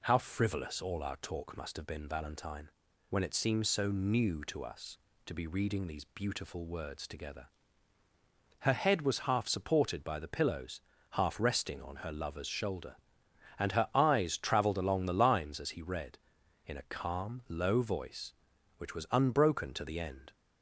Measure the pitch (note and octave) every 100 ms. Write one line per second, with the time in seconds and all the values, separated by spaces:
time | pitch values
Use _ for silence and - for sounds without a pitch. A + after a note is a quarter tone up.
0 | - B2+ - - A2+ D2+ B1+ - F#2 E2+
1 | C#2+ C2+ - D#2 - - C2+ - D2+ D#2
2 | D2 D#2 D2+ D#2 D#2+ D2 D2+ _ _ _
3 | _ F#2+ F2 - A2+ A2 G#2+ - G2+ G2
4 | G2 A#2 A2 D#2 C#2+ - B1 - - -
5 | _ _ - E2+ E2 F#2 G2+ G2 F2+ D2+
6 | - - G2+ - - F2 E2+ E2+ D2 C#2
7 | - D2+ D2+ C2 C2+ _ _ _ _ _
8 | _ _ _ _ _ _ C3+ B2+ F#3+ F#3+
9 | C#3+ - - B2+ - G#2+ - D#3+ C#3 D#2+
10 | D#2 D#2 D2+ - D3 D2 B1+ - _ _
11 | _ - F2 - A#2 - - C#2 C2+ C#2+
12 | E2 D#2 D2+ D2 D2 - G#2 F#2 B1+ -
13 | _ _ _ _ - - G2 A#2 A2 B2+
14 | D#3 C3 E2+ - - A2 G#2 G2 F#2+ F#2+
15 | F#2 F2+ B2 G#2+ D2 - D2 F2 D#2+ F2+
16 | C#2+ - _ _ _ _ - C#2+ - -
17 | F2+ F2+ G2+ B2 B2 E2 F2+ A#2 A2+ E2
18 | C2 - - _ _ _ _ _ E2+ E2
19 | D#2+ B2+ C3+ B2 D#3 - C2+ - C#2+ E2
20 | E2 C2+ - _ _ _